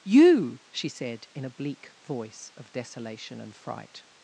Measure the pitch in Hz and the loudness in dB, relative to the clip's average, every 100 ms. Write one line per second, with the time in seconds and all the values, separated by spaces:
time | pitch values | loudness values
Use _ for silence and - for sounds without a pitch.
0 | 190 240 349 302 127 123 - - 151 - | 6 8 10 8 2 -6 -12 -8 -8 -8
1 | 127 117 - 147 131 123 143 139 - - | -10 -10 -14 -12 -12 -8 -8 -8 -16 -20
2 | - 131 110 - - - 131 127 120 - | -10 -8 -8 -14 -20 -20 -12 -10 -10 -12
3 | 113 110 - 113 110 107 - 113 107 - | -12 -12 -14 -14 -16 -14 -12 -12 -14 -20
4 | - _ | -20 _